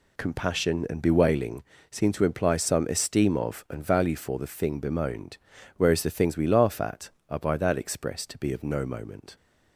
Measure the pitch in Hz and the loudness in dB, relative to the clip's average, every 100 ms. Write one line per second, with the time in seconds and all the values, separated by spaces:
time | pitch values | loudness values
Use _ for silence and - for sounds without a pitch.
0 | _ - 90 85 92 85 87 85 - 78 | _ -6 -6 -2 -2 0 0 0 -2 0
1 | 82 82 80 76 58 57 - - _ - | 4 6 6 4 -2 -10 -14 -20 _ 0
2 | 104 98 95 - 90 82 - 82 - 85 | 0 2 0 2 0 2 2 0 0 -2
3 | - 104 104 78 58 - - 76 73 92 | 0 2 4 2 -2 -6 -12 -10 2 2
4 | 92 78 - 65 69 - 80 73 69 82 | 2 -2 -4 -6 -6 -4 -2 -2 -2 -2
5 | 73 55 50 - _ - - _ 90 80 | -2 -4 -12 -18 _ -20 -20 _ 4 4
6 | 78 - 87 80 78 110 113 - 53 - | 0 0 0 2 2 4 4 2 -6 -6
7 | - _ _ 76 78 78 92 69 - - | -18 _ _ -4 -2 0 0 0 -4 -8
8 | - - - - 71 62 71 73 65 60 | -8 -8 -12 -6 -4 -4 -4 -4 -4 -8
9 | 53 50 50 - _ _ _ | -10 -16 -18 -20 _ _ _